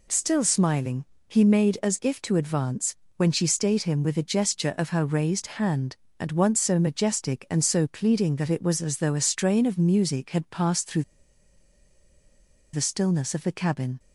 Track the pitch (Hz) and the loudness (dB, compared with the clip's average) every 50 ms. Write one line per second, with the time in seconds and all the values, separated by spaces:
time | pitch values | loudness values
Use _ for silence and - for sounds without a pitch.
0 | _ - - - - - 320 302 233 - - - 185 165 151 143 131 127 123 131 | _ -4 -6 -4 0 0 0 2 2 2 2 2 2 2 2 0 -2 -2 -4 -6
1 | 143 _ - - _ _ - 226 214 208 208 208 214 202 202 - - 208 196 - | -8 _ -20 -20 _ _ 4 6 6 6 6 6 4 2 2 0 -2 -2 -2 0
2 | - 262 269 - - - 202 170 151 151 156 147 131 127 127 - - - - _ | -2 -4 -4 -4 -4 0 0 0 0 0 -2 -2 -2 -2 -4 -4 -6 -8 -8 _
3 | - - _ - 180 170 151 - 175 160 - - 214 202 214 214 - 175 151 143 | -20 -20 _ 0 0 2 2 2 0 0 0 0 2 2 2 0 0 0 0 0
4 | 147 156 151 160 151 - - 196 208 - - - - 147 - - 170 - 175 165 | 0 0 0 -2 -4 -2 -2 -2 0 -2 -4 -4 -4 -4 -2 -2 -4 -2 0 -2
5 | 156 143 151 151 151 160 185 - - - - - 220 196 151 135 131 127 - _ | 0 0 0 0 0 0 -2 -4 -6 -10 -6 -2 0 0 0 0 -2 -4 -8 _
6 | - - _ _ - 151 156 165 190 214 220 - - - 185 170 170 165 147 - | -20 -20 _ _ -8 -4 0 2 2 2 2 0 0 2 2 2 2 2 0 0
7 | 208 214 208 - - 147 131 - - _ 170 160 151 - - 175 156 143 - - | -2 -2 -2 -2 -4 -4 -4 -6 -6 _ 0 0 0 2 2 0 0 0 -2 -2
8 | 202 220 226 208 208 160 143 139 156 147 170 - - - 160 160 165 156 143 - | 2 2 2 2 2 0 0 -2 0 -2 -2 0 0 -2 -2 0 -2 -6 -4 -2
9 | 165 151 147 147 143 - - - - 190 202 226 240 254 190 180 170 170 185 208 | -2 -2 0 0 -2 -2 -2 0 0 2 2 2 2 0 2 2 2 4 4 4
10 | 196 160 147 131 131 - - 170 160 _ - - 175 170 180 - - - - 165 | 2 2 -2 -4 -6 -4 -4 -4 -4 _ -4 0 0 0 0 -2 -4 -2 -4 -4
11 | 147 _ _ _ _ _ _ _ _ _ _ _ _ _ _ _ _ _ _ _ | -4 _ _ _ _ _ _ _ _ _ _ _ _ _ _ _ _ _ _ _
12 | _ _ _ _ _ _ _ _ _ _ _ _ _ _ - 151 139 - - - | _ _ _ _ _ _ _ _ _ _ _ _ _ _ -6 -4 -4 -2 -2 0
13 | 190 190 180 156 131 - - 156 - 185 - - 175 175 151 - 131 127 127 127 | 0 2 2 0 0 -2 -6 -4 -4 -4 -4 -2 -2 -2 -2 -2 -4 -6 -6 -8
14 | _ _ | _ _